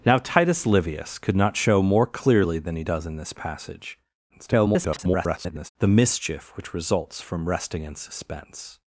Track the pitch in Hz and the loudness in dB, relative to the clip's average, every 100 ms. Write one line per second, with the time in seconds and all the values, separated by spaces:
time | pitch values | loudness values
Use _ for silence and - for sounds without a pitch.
0 | 117 127 - 170 170 165 113 98 82 76 | 4 2 4 2 2 0 2 2 2 -8
1 | - - - 95 101 - - 98 95 101 | -10 -6 -2 2 2 2 2 4 4 2
2 | 117 - 135 113 90 82 80 82 80 82 | 2 0 4 4 4 0 -4 -6 -4 -4
3 | 82 78 85 - 82 76 - 87 - - | -4 -10 -12 -10 -10 -10 -14 -14 -16 -18
4 | _ _ _ _ - 117 104 104 85 78 | _ _ _ _ 0 4 4 2 0 -2
5 | 92 92 87 - 82 76 71 _ 101 104 | 0 0 0 -4 -6 -10 -14 _ 4 6
6 | 120 - - 76 - - - 87 78 95 | 4 0 -6 -8 -10 -16 -10 -8 -2 -2
7 | 76 - - 87 82 90 - 85 76 73 | -2 -16 -8 -4 -2 -2 -4 -8 -8 -12
8 | - - - 73 - - - - _ | -14 -16 -12 -12 -14 -20 -20 -20 _